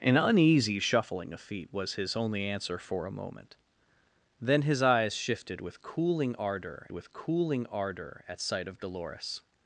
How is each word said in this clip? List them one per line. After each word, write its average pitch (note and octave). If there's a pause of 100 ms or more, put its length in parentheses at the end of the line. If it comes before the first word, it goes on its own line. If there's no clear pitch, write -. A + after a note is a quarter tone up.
An B2+
uneasy D#3
shuffling F#2+
of E2
feet G2
was F#2+
his G2
only A2
answer G2
for F2+
a F#2+
moment; G2 (880)
then C#3
his C#3+
eyes A#2+
shifted -
with -
cooling D#3+
ardor G2
with F2
cooling D#3+
ardor F#2+
at F2+
sight F#2
of F#2
Dolores. F2+ (260)